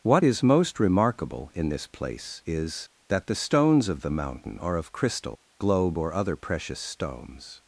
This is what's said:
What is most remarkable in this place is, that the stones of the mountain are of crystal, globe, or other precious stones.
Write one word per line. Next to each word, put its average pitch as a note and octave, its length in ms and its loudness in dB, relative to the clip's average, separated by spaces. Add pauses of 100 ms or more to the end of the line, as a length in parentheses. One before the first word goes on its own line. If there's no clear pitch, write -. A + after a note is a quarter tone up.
What D3+ 220 6
is B2+ 220 4
most D3+ 340 4
remarkable F#2 760 2
in E2 120 -2
this D2 220 -4
place - 580 -10
is, D#2+ 400 -4 (220)
that F#2+ 180 -2
the A2 80 -2
stones D3 540 4
of D2+ 120 -4
the D2+ 100 -4
mountain C#2 480 -6
are F2 180 -2
of - 160 -6
crystal, - 420 -4 (240)
globe, F#2 380 2
or D#2+ 160 -2
other F#2 240 -2
precious - 420 -6
stones. C2 800 -12 (100)